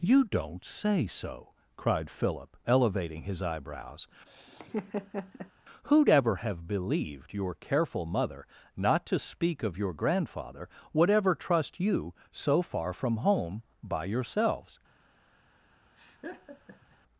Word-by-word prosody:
"You 265 +9 +8
don't 90 - -4
say 205 - +1
so!" - - -7 0.2
cried - - 0
Philip, - - -3
elevating 95 -10 +2
his 95 -2 -5
eyebrows. 80 -5 -6 1.8
"Who'd 300 0 +6
ever 120 -8 +7
have 95 -7 -5
believed 90 -6 -3
your 95 -3 -2
careful 140 - 0
mother 85 - -2 0.3
not - - +3
to - - +1
speak 170 -6 -2
of 100 -6 -1
your 100 -2 -1
grandfather 75 - -2 0.2
would 165 +5 +6
ever 205 -3 +5
trust 170 0 0
you 175 - 0 0.2
so 150 +4 +2
far 90 - -4
from 115 +1 -1
home 115 - +1 0.2
by 80 - -3
yourselves!" 125 - -1
115 Hz, 110 wpm, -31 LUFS, -, 1.8 s, You